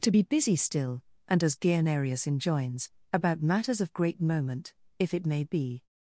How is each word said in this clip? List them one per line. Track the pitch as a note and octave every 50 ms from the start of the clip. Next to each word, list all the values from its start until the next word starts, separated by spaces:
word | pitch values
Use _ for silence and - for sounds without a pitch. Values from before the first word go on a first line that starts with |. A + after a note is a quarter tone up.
To | - A#3
be | F#3+ G#3+
busy | F#3+ _ C#4+ D#4 - A#3+ F3+
still, | D3 - - - D3+ C3+ B2+ B2 B2+ _ - - - _
and | - F#3 E3+
as | E3+ D#3 C#3+
Guianerius | _ - F3 E3+ E3 D#3+ D#3+ D3+ C#3+ C#3 C3 B2+ B2 -
enjoins, | D3 C#3+ C3+ - F3 D#3 C#3+ C3 B2+ B2 B2 - - _ - - _
about | - F3+ - F3 D#3+ D3+
matters | D3+ D#3 F3+ G#3+ A3 - B3 G#3
of | G3 E3
great | _ - E3+ E3+ - -
moment, | E3+ D#3+ E3 D#3 C3+ C3 B2+ C3 - - _ _ - - _ _
if | F#3+ E3+ -
it | F3 F3+
may | D#3 D3+ D3
be. | D3 - - E3 C3+ B2 A#2+ B2 _ _ _ _